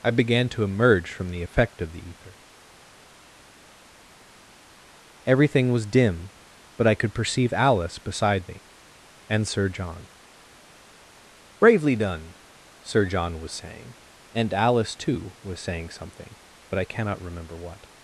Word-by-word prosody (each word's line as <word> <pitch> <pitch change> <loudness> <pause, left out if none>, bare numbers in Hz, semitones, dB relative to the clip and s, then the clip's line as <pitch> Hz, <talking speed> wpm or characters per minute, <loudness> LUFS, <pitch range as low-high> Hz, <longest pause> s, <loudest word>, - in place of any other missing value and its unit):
I 120 - +3
began 120 0 +3
to 115 -2 -3
emerge 100 -3 +3
from 95 -2 -8
the 90 -1 -7
effect 115 +7 -1
of 85 -2 -6
the 90 +2 -15
ether. 85 -1 -20 2.9
Everything 130 0 +4
was 120 -3 0
dim, 100 -5 +2 0.5
but 120 - +3
I 110 - +6
could 110 -2 -2
perceive 120 +2 0
Alice 115 -9 +2
beside 100 -3 -1
me, - - -16 0.6
and 110 0 0
Sir 100 0 -1
John. 95 -3 -10 1.5
"Bravely 200 - +7
done!" 90 -6 -5 0.4
Sir 105 -2 +1
John 85 -3 -4
was 80 -1 -12
saying, - - -13 0.4
and 115 -1 -2
Alice, 115 0 +2
too, - - -5
was 90 -3 -10
saying 85 -3 -7
something, - - -17 0.3
but 95 - -3
I 90 - -2
cannot 105 -2 -6
remember 85 -2 -13
what. 85 0 -16
100 Hz, 135 wpm, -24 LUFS, 90-120 Hz, 2.9 s, Bravely